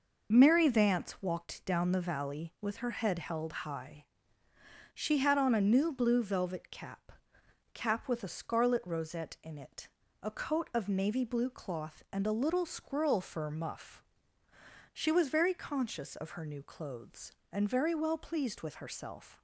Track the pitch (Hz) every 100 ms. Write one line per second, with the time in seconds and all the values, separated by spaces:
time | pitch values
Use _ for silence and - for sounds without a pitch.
0 | _ _ _ 226 285 339 320 220 208 185
1 | - - 190 170 - - - 175 175 185
2 | 175 139 143 147 165 _ 202 208 240 226
3 | 220 170 - 160 160 - 156 135 131 147
4 | - _ _ _ _ _ - - - -
5 | - 294 285 285 269 226 202 247 330 262
6 | 240 240 196 190 180 180 - - 139 120
7 | - - _ _ _ _ _ - 240 226
8 | - 240 180 - - 233 247 240 180 165
9 | 160 165 160 - 160 147 139 - - _
10 | _ _ 208 - - 320 - 240 196 190
11 | 196 233 233 240 247 - - 165 156 -
12 | - 196 202 220 294 359 349 - - 285
13 | 311 208 - - 151 151 160 - - -
14 | _ _ _ _ _ - - - - -
15 | - 320 277 311 359 359 - 285 240 -
16 | 139 - - - 156 147 - - 151 120
17 | 113 - - _ _ 202 202 247 320 320
18 | 311 320 - 320 262 - 156 - 131 -
19 | 123 80 - -